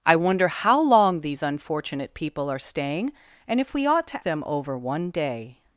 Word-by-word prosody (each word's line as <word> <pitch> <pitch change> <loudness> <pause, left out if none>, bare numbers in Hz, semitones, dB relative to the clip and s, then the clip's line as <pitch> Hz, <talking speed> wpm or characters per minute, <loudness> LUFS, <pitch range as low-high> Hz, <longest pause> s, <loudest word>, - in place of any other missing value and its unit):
I 165 - +8
wonder 185 +2 +3
how 235 - +4
long 210 - +6
these 145 -1 -6
unfortunate 145 -1 -4
people 150 -3 -5
are 135 -1 -3
staying, 155 - -4 0.4
and 230 +1 +1
if 270 +1 -3
we 285 -1 0
ought 325 +3 +3
to 280 -7 -9
them 160 -5 -3
over 145 -3 -4
one 145 +8 -4
day?" 125 -8 -5
160 Hz, 185 wpm, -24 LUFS, 145-210 Hz, 0.4 s, I